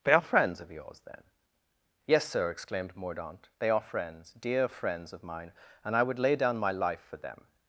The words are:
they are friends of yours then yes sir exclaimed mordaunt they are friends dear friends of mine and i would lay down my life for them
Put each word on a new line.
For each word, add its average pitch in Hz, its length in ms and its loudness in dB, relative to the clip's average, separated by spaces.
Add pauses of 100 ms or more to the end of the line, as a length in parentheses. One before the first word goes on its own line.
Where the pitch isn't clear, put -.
they 139 100 6
are 165 80 8
friends 131 380 2
of 87 120 -14
yours 78 300 -14
then - 240 -18 (800)
yes 147 180 6
sir 92 240 0
exclaimed 92 460 -6
mordaunt 87 540 -8 (100)
they 113 100 0
are 110 140 4
friends 82 500 -8
dear 123 340 0
friends 87 460 -6
of 85 100 -14
mine 85 300 -10 (320)
and 107 100 -2
i 120 100 6
would 127 140 -2
lay 131 180 4
down 123 200 2
my 101 160 0
life 90 300 -2
for - 160 -14
them - 300 -14 (200)